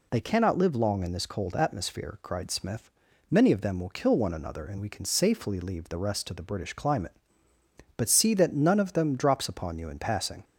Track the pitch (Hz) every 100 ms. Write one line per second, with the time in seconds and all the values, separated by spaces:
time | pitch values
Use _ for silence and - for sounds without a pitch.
0 | _ 120 - 226 220 - 185 123 110 101
1 | 87 87 - - 92 - - 101 - -
2 | - - - 90 - - 92 107 - _
3 | _ _ _ 180 247 107 101 92 90 -
4 | 262 190 98 82 - - 78 101 101 -
5 | 95 - 190 226 - 95 87 87 80 85
6 | 101 101 - 87 82 101 - - 143 139
7 | 82 _ _ _ _ _ _ - _ -
8 | 113 - 220 202 160 139 156 202 190 -
9 | 156 127 143 135 - - 90 82 82 71
10 | - 104 - 78 -